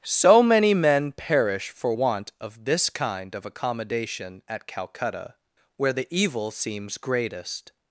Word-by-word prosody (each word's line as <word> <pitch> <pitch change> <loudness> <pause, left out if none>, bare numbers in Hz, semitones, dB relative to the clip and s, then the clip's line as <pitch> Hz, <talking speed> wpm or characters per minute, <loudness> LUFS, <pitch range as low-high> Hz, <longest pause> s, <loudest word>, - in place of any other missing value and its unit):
So 230 - +8
many 220 -3 +6
men 145 -5 +3
perish 120 -9 -1
for - - -3
want 115 -4 -1
of 110 0 -14
this 165 - +2
kind 95 -4 -6
of - - -10
accommodation 110 -5 -6
at - - -9
Calcutta, - - -8 0.4
where 135 -1 +1
the 130 0 -5
evil 175 - -1
seems 105 -2 -6
greatest. 120 -8 -5
120 Hz, 135 wpm, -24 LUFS, 105-145 Hz, 0.4 s, So